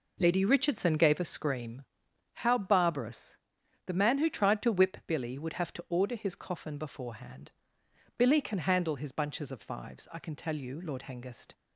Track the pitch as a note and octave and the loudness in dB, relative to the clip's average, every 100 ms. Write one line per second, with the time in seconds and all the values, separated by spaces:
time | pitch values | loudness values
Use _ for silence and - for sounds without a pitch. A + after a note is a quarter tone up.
0 | _ _ F3 F#3 G3 C4+ - B3 E3+ D#3 | _ _ 4 4 4 4 2 2 0 4
1 | D#3 D3+ F3 - D3+ B2+ A#2 A#2+ - _ | 4 4 0 -2 -2 -2 -6 -10 -16 _
2 | _ _ _ - A#3 B3 F#3+ F#3+ F3 D3+ | _ _ _ -2 2 2 4 4 4 2
3 | A2 - - _ _ _ _ _ - F3 | -6 -8 -14 _ _ _ _ _ -4 2
4 | G#3 C#4 D#4 - G3+ G#3+ A#3+ F#3 F#3 - | 2 4 0 4 2 4 2 4 4 2
5 | - D#3 B2 C3+ D#3+ - E3+ - - F3 | -2 -2 -2 -4 -6 -4 -4 -4 -2 0
6 | G3+ A#3 F#3+ - - F3+ - D3 D3+ - | 0 0 -4 -6 -8 -8 -6 -6 -8 -6
7 | B2 A2 B2+ E2 C#3 _ _ _ _ _ | -10 -8 -14 -14 -18 _ _ _ _ _
8 | _ - B3 D4+ - F#3+ D3 F#3 E3 C#3 | _ 2 4 4 2 -2 2 2 2 -2
9 | C#3 - D3 - C#3 C3 - A#2+ A#2+ - | -4 -2 -4 -4 -6 -8 -8 -10 -8 -12
10 | - E3 - D3 E3+ D#3 B2+ C#3+ F3 C3 | -12 -10 -8 -6 -4 -4 -6 -8 -6 -6
11 | - B2 B2 A#2+ - - _ | -8 -10 -10 -12 -14 -18 _